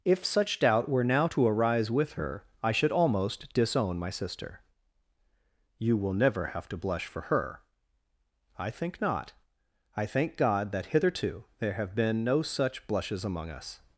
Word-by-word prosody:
If 185 0 +3
such 205 0 +2
doubt 115 +4 +4
were 130 -3 +3
now 135 +6 +4
to 140 -7 +3
arise 115 +1 +2
with 150 +5 +1
her, - - -6 0.2
I 110 - +2
should 150 +7 +3
almost 130 - +1
disown 110 -7 +1
my 90 +2 -5
sister." - - -8 1.2
"You 115 0 +2
will 100 -2 -1
never 130 +7 +2
have - - -8
to - - -7
blush - - -3
for - - -9
her." - - -1 0.9
"I 105 - -4
think 170 +8 -7
not. - - -2 0.6
I 105 0 -1
thank 135 +9 -1
God 100 0 +2
that 95 -1 -4
hitherto 165 +3 +1
there 110 -5 -1
have 100 -1 -5
been 110 -1 +1
no 135 +6 +3
such 130 -4 -2
blushes 105 -1 -3
among 85 -5 -5
us. - - -11
115 Hz, 165 wpm, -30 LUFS, 105-140 Hz, 1.2 s, doubt